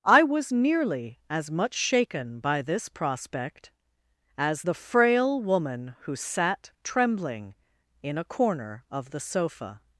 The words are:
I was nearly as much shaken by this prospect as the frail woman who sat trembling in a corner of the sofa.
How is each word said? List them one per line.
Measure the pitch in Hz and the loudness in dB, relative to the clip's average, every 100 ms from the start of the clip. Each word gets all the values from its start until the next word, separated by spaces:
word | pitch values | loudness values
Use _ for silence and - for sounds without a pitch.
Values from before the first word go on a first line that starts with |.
I | 190 254 | 8 8
was | 311 302 277 | 8 0 0
nearly | 240 269 330 269 135 117 123 _ | 2 2 2 0 -2 -6 -14 _
as | 156 151 | -4 -2
much | 160 220 | -2 -2
shaken | - - 247 240 151 120 117 | -2 0 2 2 -4 -8 -4
by | 143 147 | -2 -2
this | 135 196 - | 0 -4 -6
prospect | - 151 127 - 135 123 - - _ _ _ _ _ _ - | -4 -2 -2 -6 -6 -6 -10 -20 _ _ _ _ _ _ -2
as | 147 151 | -2 0
the | 175 | -4
frail | 170 - 240 240 240 262 277 | -4 0 4 4 4 2 0
woman | 202 190 147 123 123 123 | 0 0 0 -6 -10 -10
who | - | -8
sat | 139 - - 175 202 - _ | -6 -4 -2 0 -2 -10 _
trembling | - 254 247 214 165 110 101 - _ _ _ _ | -4 0 2 0 -4 -6 -10 -18 _ _ _ _
in | 143 147 | -6 -6
a | |
corner | 170 - 240 160 107 107 _ | -6 0 0 0 -6 -12 _
of | 139 131 | -8 -6
the | 151 | -10
sofa. | - 185 170 - 104 104 _ | -4 -2 -2 -4 -12 -12 _